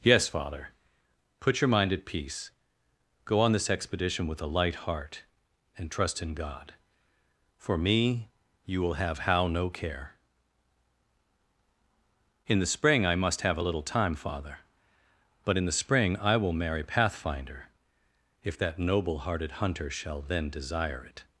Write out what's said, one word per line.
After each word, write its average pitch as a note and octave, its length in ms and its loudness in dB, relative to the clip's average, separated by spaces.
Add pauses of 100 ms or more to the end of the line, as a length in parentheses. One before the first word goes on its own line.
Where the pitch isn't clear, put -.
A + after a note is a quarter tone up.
"Yes, A#2 240 8
father, C#2+ 420 -6 (680)
put - 220 2
your C#3+ 60 4
mind G2+ 260 4
at - 140 -4
peace; - 420 -8 (720)
go G#2+ 160 2
on A2+ 120 6
this G#2+ 180 2
expedition F2+ 560 -2
with D#2+ 160 -4
a D#2+ 60 -4
light F2 420 0
heart, D2+ 340 -8 (540)
and E2 140 -8
trust F2+ 320 -2
in D#2+ 100 -6
God. D2 400 -8 (800)
For - 220 -2
me A2+ 520 2 (360)
you F#2 160 -2
will F2 140 0
have E2 340 -2
how F2+ 180 4
no F2+ 220 0
care. C#2 460 -8 (2250)
In G#2+ 100 6
the F#2 80 4
spring C#3 400 2
I F2 100 4
must F#2 260 0
have F2 180 2
a F2 40 -2
little E2 200 -2
time, F#2+ 320 0
father D2 440 -10 (840)
but F#2+ 140 0
in F#2 80 2
the F2+ 60 0
spring A2 460 2
I G#2 200 2
will F#2+ 160 2
marry D#2+ 300 -2
Pathfinder, C#2 880 -2 (720)
if F#2+ 160 -6
that E2 180 -2
noble F2 420 0
hearted D#2+ 340 -4
hunter E2+ 360 -2
shall D2 320 -8
then D#2 300 -2
desire C#2+ 520 -4
it." - 200 -18 (160)